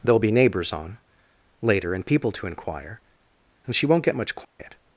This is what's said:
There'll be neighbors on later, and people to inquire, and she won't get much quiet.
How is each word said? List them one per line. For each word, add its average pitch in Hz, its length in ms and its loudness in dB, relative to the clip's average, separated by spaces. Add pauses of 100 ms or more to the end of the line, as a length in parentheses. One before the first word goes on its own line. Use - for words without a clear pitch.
There'll 113 160 6
be 107 140 4
neighbors 107 400 2
on 82 260 -10 (640)
later, 95 320 0
and 92 120 -6
people 143 260 0
to - 140 -10
inquire, 80 560 -10 (640)
and 123 80 -6
she - 120 0
won't 160 180 4
get - 100 2
much 120 220 -4
quiet. - 400 -20 (200)